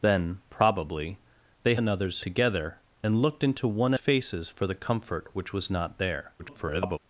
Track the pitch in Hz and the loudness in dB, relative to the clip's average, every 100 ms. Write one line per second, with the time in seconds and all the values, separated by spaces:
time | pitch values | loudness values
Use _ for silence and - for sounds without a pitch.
0 | 107 98 85 95 _ - 110 95 78 80 | 6 4 2 -4 _ 4 4 4 -4 -4
1 | 78 98 _ _ _ _ 120 120 110 95 | -6 -8 _ _ _ _ 0 2 2 2
2 | 95 - 95 90 123 92 78 - _ _ | 0 -2 -4 0 0 0 -4 -10 _ _
3 | 107 110 147 147 143 131 123 104 127 131 | 0 2 2 2 -2 0 -2 0 2 2
4 | - 135 - 90 82 - 95 95 - 113 | 2 2 0 -6 -8 -4 -4 -4 -2 -4
5 | - 82 - 95 87 98 90 90 85 - | -2 -8 -6 -8 -6 -6 -2 -2 -2 -4
6 | 92 73 - - 82 - 80 80 95 82 | -4 -4 -8 -18 -18 -8 -4 -2 -2 -4